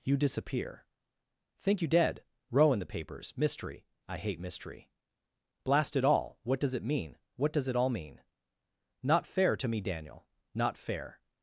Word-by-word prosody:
You 140 Hz, +1 st, +3 dB
disappear. 140 Hz, -1 st, -1 dB, 0.7 s
Think 200 Hz, -1 st, +1 dB
you 165 Hz, -, +1 dB
dead; 170 Hz, +1 st, +3 dB, 0.3 s
row 145 Hz, +3 st, +7 dB
in 115 Hz, -, 0 dB
the 90 Hz, -, -6 dB
papers, 80 Hz, -, -8 dB
mystery; -, -, -1 dB, 0.2 s
I -, -, -6 dB
hate 100 Hz, -5 st, -4 dB
mystery. 90 Hz, 0 st, -8 dB, 0.7 s
Blast 145 Hz, +1 st, +3 dB
it 135 Hz, -, +3 dB
all; 150 Hz, -, +3 dB
what 130 Hz, +2 st, 0 dB
does 140 Hz, -3 st, +1 dB
it 125 Hz, -, -3 dB
mean, 130 Hz, -, -2 dB, 0.2 s
what 150 Hz, +4 st, +1 dB
does 150 Hz, -4 st, 0 dB
it 130 Hz, -, -1 dB
all 125 Hz, +1 st, +3 dB
mean? 80 Hz, -, -6 dB, 0.8 s
Not 155 Hz, +6 st, +4 dB
fair 190 Hz, -1 st, +3 dB
to 130 Hz, -, -1 dB
me, 115 Hz, -2 st, -1 dB
Daniel; 80 Hz, -6 st, -7 dB, 0.3 s
not -, -, 0 dB
fair." -, -, -7 dB
130 Hz, 170 wpm, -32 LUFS, 110-150 Hz, 0.8 s, row